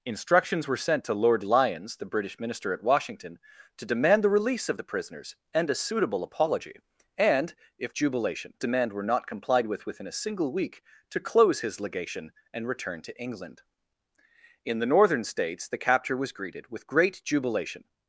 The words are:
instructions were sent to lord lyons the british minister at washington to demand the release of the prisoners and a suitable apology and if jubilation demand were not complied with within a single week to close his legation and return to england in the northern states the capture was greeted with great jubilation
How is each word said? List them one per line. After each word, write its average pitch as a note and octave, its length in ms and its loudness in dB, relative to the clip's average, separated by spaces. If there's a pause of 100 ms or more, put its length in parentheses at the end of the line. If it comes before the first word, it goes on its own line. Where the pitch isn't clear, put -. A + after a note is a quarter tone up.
instructions E3+ 600 2
were C3 100 0
sent G#2 260 -2
to A2 100 -2
lord G#2+ 300 4
lyons G#2 540 2
the - 100 -10
british G2+ 320 -6
minister A2+ 340 -6
at E2+ 100 -6
washington G#2+ 540 -2 (400)
to - 80 -12
demand D3 380 4
the G3+ 80 4
release G#3 360 0
of - 120 -2
the - 60 -10
prisoners - 520 -8 (160)
and D#3+ 180 2
a C3 40 2
suitable B2 500 0
apology - 560 -2 (380)
and E3+ 360 2 (240)
if A#2+ 160 -6
jubilation B2 640 -2
demand A#2+ 340 0
were G2+ 120 -6
not A#2 240 0
complied A#2+ 400 0
with G#2 180 -6
within G2 220 -10
a - 100 -10
single F#3 340 -2
week E3+ 300 -4 (300)
to F#3 80 -4
close A3 400 4
his G2+ 200 -4
legation F2+ 520 -6 (200)
and A#2 160 -6
return F#2 320 -6
to - 220 -14
england F#2 400 -10 (1040)
in A2+ 140 -2
the A#2 80 0
northern D#3+ 360 6
states F2 440 -4
the A#2+ 100 -6
capture B2+ 400 2
was C3+ 140 -4
greeted - 400 -10
with - 160 -10
great F3 360 2
jubilation B2 600 -2 (240)